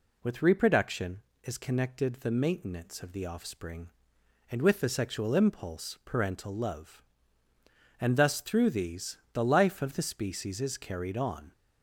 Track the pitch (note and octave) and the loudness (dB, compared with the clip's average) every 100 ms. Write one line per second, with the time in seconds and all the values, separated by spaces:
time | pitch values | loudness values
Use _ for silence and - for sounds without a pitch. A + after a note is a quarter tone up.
0 | _ _ B2 - E3 G3 A3+ C3+ - - | _ _ -8 2 4 6 6 6 2 -4
1 | F2+ F#2 _ _ - - - B2+ B2+ - | -6 -6 _ _ -10 -8 -2 0 -2 -2
2 | C3 B2 A#2+ A#2 D3 F3+ G2 F2 - - | -2 -2 -2 0 0 -2 -6 -8 -10 -14
3 | F2+ F#2+ F2+ E2+ - - E2+ E2 E2+ _ | -10 -6 -6 -8 -12 -12 -10 -10 -14 _
4 | _ _ _ _ _ A#2+ F3 G3+ B2 - | _ _ _ _ _ 2 2 4 0 0
5 | A#2+ - G#2+ D3+ G#3 - F2 D#2+ - - | -4 -2 0 4 4 2 -12 -10 -12 -14
6 | - B2+ G2 F2+ G#2 G2+ A#2 D2+ - - | -4 -2 0 -2 -8 -4 -4 -6 -14 -20
7 | _ _ _ _ _ _ _ _ _ _ | _ _ _ _ _ _ _ _ _ _
8 | B2 B2+ D3 - - A3 A#3+ A#2 F2 E2+ | 2 4 4 2 0 2 4 2 -2 -6
9 | - - _ - A#2 D3+ G3 - C3+ D#3 | -10 -14 _ -2 4 6 4 2 -6 -4
10 | - - G2+ - G2+ G2 C3+ - - F#2 | -6 -4 -6 -4 -8 -4 -6 -6 -8 -6
11 | F2+ G#2 C3 D2 D2+ _ _ _ | -4 -4 -4 -6 -14 _ _ _